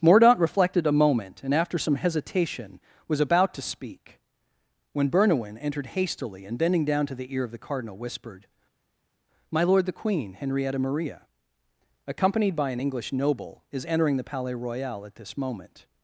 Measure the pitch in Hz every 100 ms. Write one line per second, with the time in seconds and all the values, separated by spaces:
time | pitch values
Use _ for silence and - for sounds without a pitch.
0 | 165 208 233 208 165 - 180 180 151 147
1 | 151 123 95 - 135 143 175 170 - 135
2 | 180 156 - 185 170 - 98 90 _ _
3 | - 147 147 170 190 - - - 123 98
4 | - _ _ _ _ _ _ _ _ 147
5 | 139 170 214 143 104 107 147 143 127 190
6 | 185 - 120 95 98 120 165 180 147 147
7 | 143 127 131 131 123 113 - 139 113 98
8 | 120 - 117 95 _ _ _ _ _ _
9 | _ _ _ _ _ 160 175 190 180 -
10 | 214 185 104 95 139 135 135 135 131 147
11 | 156 85 _ _ _ _ _ _ _ _
12 | - - 190 214 208 156 139 123 139 127
13 | - 131 143 123 87 - _ 139 170 165
14 | 156 135 - 135 127 123 120 120 135 104
15 | 104 - 107 - 131 107 87 - _ _